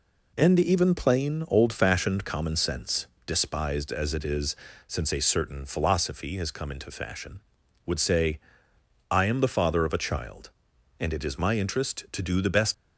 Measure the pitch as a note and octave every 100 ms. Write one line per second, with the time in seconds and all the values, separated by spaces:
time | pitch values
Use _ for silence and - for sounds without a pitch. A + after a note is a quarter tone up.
0 | _ _ _ - E3 F3+ E3+ F3+ F#3 F3
1 | - B2+ C#3+ D#3 D#3+ G#2 A#2 - F#2+ F#2
2 | - G2 - C#2+ D#2+ D#2+ - C2 A1+ -
3 | - _ - D#2+ - D2+ D2+ D2 C#2+ -
4 | D2+ D#2 D2+ D2 C#2+ - - - _ -
5 | D#2+ C#2+ - E2+ D2 C#2+ C2+ E2 D#2+ F2+
6 | - C#2+ C#2+ F#2+ D#2+ - D2+ C2+ - -
7 | - - - G2+ _ _ _ _ - E2+
8 | - E2+ D#2+ D#2 _ _ _ _ _ _
9 | _ F#2+ G2 B2+ C3 - E2+ E2 D#2+ -
10 | - C2+ A1 - - _ _ _ _ _
11 | D#2+ D2+ D2 C#2 F#2 A2+ G2 C3 C3+ -
12 | - - F2+ F#2 F#2+ G2 A2 - _